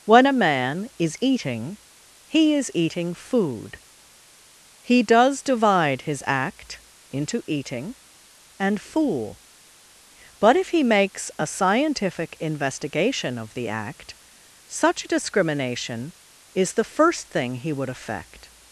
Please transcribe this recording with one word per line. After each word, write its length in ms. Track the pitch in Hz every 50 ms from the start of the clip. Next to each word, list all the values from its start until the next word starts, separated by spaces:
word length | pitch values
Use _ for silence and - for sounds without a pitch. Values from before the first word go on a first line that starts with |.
| _
When 200 | 208 226 240 254
a 80 | 277 269
man 560 | 247 196 160 143 131 127 127 147 180 208 254 -
is 180 | - 170 160 - -
eating, 560 | 240 269 269 233 - 143 120 113 113 151 202 - - - - - - - - - -
he 280 | - - 311 320 302 294
is 180 | 285 247 - -
eating 400 | 170 165 156 - 180 170 175 175
food. 680 | - - - - 240 196 147 120 101 101 104 - - - - - - - - - - - - - - - - - - - - - -
He 220 | - - 240 247 233
does 400 | - 226 233 247 269 277 269 -
divide 600 | 277 262 226 226 208 196 180 160 147 135 123
his 220 | - 160 147 131 -
act 540 | - 139 135 131 147 - - - - - - - - - - - -
into 320 | - 135 151 - - 240 -
eating 500 | - 156 143 131 - 135 117 135 196 269 - - - - - - - - - - - - -
and 200 | 196 196 214 196
fool. 600 | - - - 311 311 269 175 127 107 101 - - - - - - - - - - - - - - - - - - - - - -
But 180 | - 214 269
if 120 | 370 370 -
he 160 | - 330 285
makes 480 | 233 220 202 196 190 - - - - - -
a 100 | 156 -
scientific 880 | - - 196 185 202 247 302 311 269 - 208 180 - - 165 - - -
investigation 1000 | 160 156 156 143 143 135 - - - 147 - 156 180 254 269 - - 147 123 120
of 160 | 113 110 -
the 140 | 131 120 107
act, 460 | 107 110 107 110 160 - - - - - - - - - - - - - -
such 380 | - - - - 320 359 - -
a 40 | -
discrimination 1040 | 339 311 - - - 214 180 160 147 143 131 123 120 - - - 120 113 123 160 - - - - - - - - -
is 200 | 185 190 - -
the 100 | - 220
first 440 | - - - 311 339 330 - - -
thing 260 | - 170 131 120 127
he 160 | 123 123 165
would 180 | 147 135 135 123
effect. 600 | 156 - - - 110 90 - - - - - - - - - -